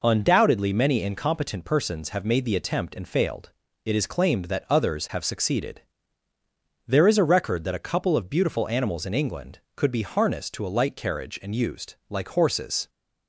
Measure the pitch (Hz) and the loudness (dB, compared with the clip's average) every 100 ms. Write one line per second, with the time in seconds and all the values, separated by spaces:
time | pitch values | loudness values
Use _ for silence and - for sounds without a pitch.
0 | 120 113 104 185 220 104 98 101 139 127 | 4 4 6 6 6 4 2 2 2 2
1 | 98 98 147 160 - 92 - 151 - 80 | 0 -2 -2 -2 -4 -6 -2 -2 -2 -6
2 | 78 98 101 123 123 95 - 139 90 - | -6 -4 0 0 2 -2 0 -4 -4 -8
3 | 87 143 92 52 - _ _ _ 110 107 | -4 0 0 -2 -14 _ _ _ -2 -2
4 | - - 185 110 85 92 - 151 110 78 | 0 0 0 0 -2 -6 2 2 2 -2
5 | - 90 - 98 - 127 62 - _ _ | -6 -6 -6 -6 -2 -2 -4 -12 _ _
6 | _ _ _ _ _ _ _ _ - 131 | _ _ _ _ _ _ _ _ 2 6
7 | 185 214 156 180 - 90 85 90 - 180 | 6 6 4 4 2 -2 -2 -4 -2 -2
8 | 185 143 92 147 190 - 107 120 120 82 | 2 0 0 0 0 0 -2 -2 -2 -2
9 | 92 110 143 78 64 - _ - 139 120 | -2 -2 -2 -6 -10 -18 _ -2 0 0
10 | 104 - 214 80 - - 98 104 139 - | -2 0 0 -2 -8 -6 -2 0 0 -2
11 | 104 76 67 - 98 113 104 - - - | -4 -4 -6 -10 -6 -2 -2 -4 -14 -18
12 | _ 101 95 - 160 - 67 - - _ | _ -6 -2 2 2 0 -4 -6 -8 _
13 | _ _ | _ _